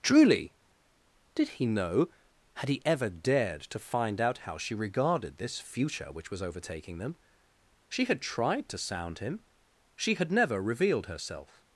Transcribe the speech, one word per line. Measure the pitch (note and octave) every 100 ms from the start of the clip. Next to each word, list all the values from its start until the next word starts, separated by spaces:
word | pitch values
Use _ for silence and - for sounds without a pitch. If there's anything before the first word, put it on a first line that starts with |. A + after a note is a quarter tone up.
Truly! | - C#4+ C4+ A2 - _ _ _ _ _ _ _ _
Did | - D4
he | -
know | B2 G#2+ F2 F#2+ F3 - _ _ _
had | - C3+
he | C#3
ever | D3+ D#3 A2+
dared | E2+ B2+ C3+ G#2 D2+
to | - -
find | - B2 A2+ G2+
out | A#2 B2
how | - D#2+
she | -
regarded | G#2+ A2 B2+ D3 E3 E2 -
this | A#2+ -
future | - - D3+ - -
which | E2 -
was | F#2+
overtaking | F#2 E2+ - E2 E2+ E2+
them? | A#2 F3 _ _ _ _ _ _ _
She | -
had | B3+ -
tried | - - A#2+ A#3+ -
to | F2+
sound | - F#2 E2+ E2
him; | G#2 G#3 _ _ _ _ _
she | - -
had | G3+ E3
never | G#3 G3+ G2+
revealed | G2+ A#2 G3 C3
herself. | F2 D#2+ - D2 C#2 - _